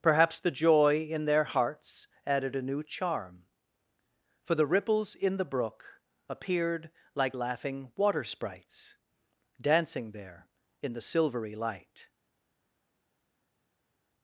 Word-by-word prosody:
Perhaps 165 0 +6
the 180 - +1
joy 155 +1 +5
in 155 -1 -2
their 150 +1 +5
hearts 150 0 -2 0.2
added 135 -1 0
a 135 - -1
new 135 +3 -3
charm, 130 - -4 1.0
for 170 - 0
the 155 -1 +4
ripples 205 +5 +2
in 195 -1 0
the 190 - 0
brook 125 -7 -5 0.3
appeared 170 -2 -2 0.2
like 135 -2 0
laughing 130 +1 -5
water 205 +4 +2
sprites 430 -1 -7 0.6
dancing 150 -8 +2
there 95 -5 -15 0.3
in - - -4
the 120 - -8
silvery 120 -6 +1
light. 110 -3 -7
150 Hz, 115 wpm, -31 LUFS, 125-170 Hz, 1.0 s, Perhaps